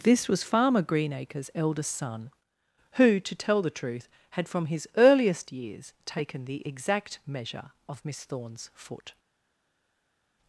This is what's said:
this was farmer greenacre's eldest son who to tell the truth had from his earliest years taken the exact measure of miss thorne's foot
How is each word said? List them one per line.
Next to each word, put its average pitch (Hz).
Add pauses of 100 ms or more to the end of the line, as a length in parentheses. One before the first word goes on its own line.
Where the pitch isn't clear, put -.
this 240
was 196
farmer 233
greenacre's 147
eldest 156
son 113 (640)
who 226
to 185
tell 208
the 165
truth 120 (220)
had 175
from 175
his 156 (100)
earliest 240
years 123 (120)
taken 147
the 135
exact 175
measure 135 (140)
of 143
miss 147
thorne's 117
foot - (1400)